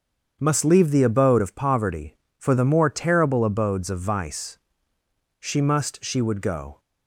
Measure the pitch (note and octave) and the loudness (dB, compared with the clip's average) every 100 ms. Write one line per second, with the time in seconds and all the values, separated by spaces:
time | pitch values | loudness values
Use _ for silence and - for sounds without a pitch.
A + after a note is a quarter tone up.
0 | _ _ _ _ C#3+ D3+ D3 F#3 E3 C#3+ | _ _ _ _ -2 0 4 4 6 4
1 | B2 A2 C3+ A#2+ G2 - C#3 B2+ G#2 E2 | 2 4 4 4 0 -4 -2 -2 -2 -6
2 | D2+ _ _ _ - B2+ B2+ D#3 D3+ - | -12 _ _ _ -2 2 2 2 0 -2
3 | E3 F3 D3+ C3 A2 G2+ G#2+ F#2+ F#2 F2+ | 0 2 2 0 0 0 -2 -2 -6 -6
4 | F#2 G2+ D#2+ - - - _ _ _ _ | -4 -6 -6 -12 -14 -18 _ _ _ _
5 | _ _ _ _ - D3 C#3+ D3 C3 - | _ _ _ _ -6 -2 0 0 -4 -10
6 | - C3 A2+ G2+ G2+ D#2+ C#2 - _ _ | -6 -2 -2 -2 -4 -6 -10 -18 _ _